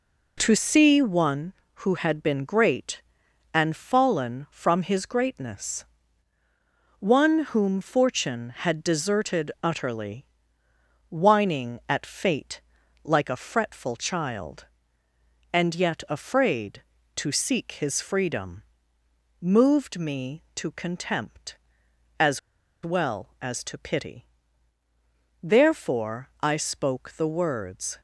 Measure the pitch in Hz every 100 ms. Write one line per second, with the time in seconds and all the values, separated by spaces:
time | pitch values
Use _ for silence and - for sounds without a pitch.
0 | _ _ _ - - 214 - 311 302 285
1 | 247 175 156 139 170 - _ - 196 175
2 | 170 151 156 139 135 208 214 131 - -
3 | _ _ _ _ _ 160 156 156 - 254
4 | 262 175 120 123 147 - 175 175 170 190
5 | - 240 262 - 127 98 - - - _
6 | _ _ _ _ _ _ _ _ _ _
7 | 196 254 311 320 285 226 196 190 - 254
8 | 254 - 151 120 117 127 175 156 175 160
9 | 180 208 202 175 147 - - - 131 113
10 | 104 110 _ _ _ _ _ _ _ _
11 | _ 165 196 208 202 143 120 120 - 139
12 | - - 202 147 - - _ _ _ _
13 | 143 156 139 127 - 233 214 - 131 117
14 | - 180 143 110 78 - - _ _ _
15 | _ _ _ _ _ 175 175 165 175 160
16 | - 151 - 262 254 127 101 - _ _
17 | _ - 147 - - 254 - - 147 -
18 | - 196 185 123 95 90 _ _ _ _
19 | _ _ _ _ 175 208 262 294 - 175
20 | 156 139 127 156 _ - 165 - 175 180
21 | - 175 104 _ - - _ _ _ _
22 | _ _ 156 135 _ _ _ _ 170 180
23 | 147 104 - _ 131 123 - 139 - 151
24 | - 120 _ _ _ _ _ _ _ _
25 | _ _ _ _ 165 214 311 311 - 123
26 | 110 113 131 _ 151 151 - - 143 127
27 | - - 160 160 170 123 92 92 - -